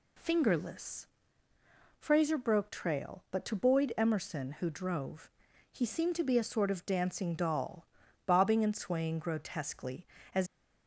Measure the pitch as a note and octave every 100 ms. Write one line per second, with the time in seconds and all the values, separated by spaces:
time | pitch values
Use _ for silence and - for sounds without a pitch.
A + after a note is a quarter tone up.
0 | _ - - E4+ A#3+ E3 F3+ - - -
1 | - _ _ _ _ _ _ _ _ _
2 | - D4+ D4+ D#4 B3 G#3+ G3+ - F3 C#3+
3 | - - _ F#3+ - G3+ B3+ C4+ C#4 -
4 | A3+ G#3 - D3+ C3 D3+ F3 D3+ F#3 E3
5 | C3+ D3+ - _ _ _ _ - B3 -
6 | E4+ E4+ C4 B3 A3 A3+ G3 F#3 - F#3
7 | F3+ - F3 D#3+ E3+ D3+ - E3+ _ _
8 | _ _ - F3+ G3 A3 G#3+ G#3 - E3
9 | D#3+ D#3+ E3+ D#3 - E3 - - C3 C3
10 | - - - F#3+ F3+ _ _ _